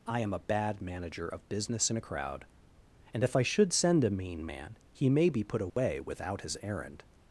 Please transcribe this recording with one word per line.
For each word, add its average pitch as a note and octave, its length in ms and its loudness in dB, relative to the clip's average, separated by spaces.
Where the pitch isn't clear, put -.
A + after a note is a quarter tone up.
'I A#2 120 0
am G#2 140 0
a F2 60 -4
bad G#2+ 420 0
manager F2 460 -6
of - 240 -10
business G#2+ 400 -2
in A2+ 80 0
a A2 40 -4
crowd; C#2 460 -6
and A#2 120 2
if - 100 0
I C3 80 6
should F#3 300 4
send F3 320 6
a G#2 60 4
mean F#2 360 -4
man, D2+ 320 -10
he C3+ 160 2
may D#3 220 6
be A#2 120 0
put G#2 200 -2
away F#2 380 -2
without F#2 420 -6
his D#2+ 180 -6
errand. D#2 420 -6